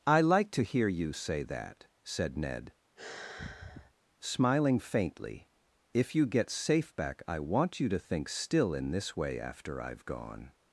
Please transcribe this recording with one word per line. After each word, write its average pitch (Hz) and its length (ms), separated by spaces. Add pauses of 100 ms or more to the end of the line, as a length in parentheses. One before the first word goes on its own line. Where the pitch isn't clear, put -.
"I 156 140
like 185 300
to 127 120
hear 113 240
you 85 260
say 76 300
that," 62 420 (180)
said 78 320
Ned, 64 380 (1500)
smiling 135 580
faintly. 80 720 (420)
"If 123 220
you 156 100
get 117 260
safe - 460
back 69 300
I 82 140
want 107 400
you 135 80
to 92 100
think 82 320
still 120 460
in 67 180
this 95 240
way 67 240
after 62 400
I've 60 240
gone." 57 480 (220)